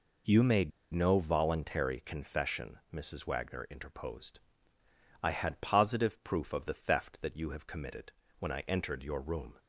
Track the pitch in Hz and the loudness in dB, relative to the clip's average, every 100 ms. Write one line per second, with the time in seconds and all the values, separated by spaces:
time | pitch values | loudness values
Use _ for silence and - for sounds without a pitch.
0 | _ _ - 104 123 107 80 _ _ 85 | _ _ 6 6 8 4 2 _ _ 2
1 | 90 95 78 80 80 82 73 82 65 64 | 6 4 4 2 4 2 -2 -2 -2 -2
2 | - 76 69 76 69 - 57 - _ 80 | -6 -8 -4 -4 -2 -4 -8 -14 _ -6
3 | - 71 - 64 64 65 58 71 - - | -6 -6 -4 -4 -6 -10 -10 -12 -12 -10
4 | 64 58 - - _ _ _ _ _ _ | -10 -10 -16 -20 _ _ _ _ _ _
5 | _ - 82 - 80 71 - 101 104 117 | _ -4 -2 0 -4 -4 2 4 4 2
6 | 113 - - 87 76 73 76 - - 73 | 0 -2 -2 -2 -2 -6 -4 -6 0 0
7 | - - 76 76 78 78 - 80 67 58 | 0 -8 -8 -4 -6 -6 -8 -8 -8 -10
8 | - _ _ _ 85 69 - 92 - 69 | -14 _ _ _ -6 -4 -2 -2 -2 -6
9 | 69 71 67 82 60 - | -4 -4 -2 -4 -6 -16